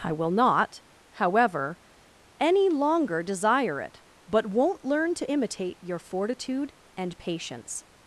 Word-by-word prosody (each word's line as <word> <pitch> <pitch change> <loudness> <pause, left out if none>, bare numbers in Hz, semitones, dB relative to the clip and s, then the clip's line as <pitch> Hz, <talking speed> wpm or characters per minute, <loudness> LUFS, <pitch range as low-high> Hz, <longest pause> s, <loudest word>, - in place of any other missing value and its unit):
I 160 - -3
will 165 +1 -1
not, 240 +7 +4 0.3
however, 180 - +2 0.6
any 390 +3 +5
longer 295 - +2
desire 215 +8 +2
it, - - -11 0.3
but 220 +1 +2
won't 265 - +1
learn 305 +6 +1
to 275 - -5
imitate 215 -10 -2
your 175 -1 -6
fortitude 255 - -4 0.2
and 180 -2 -6
patience.' 165 - -7
220 Hz, 125 wpm, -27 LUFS, 180-285 Hz, 0.6 s, any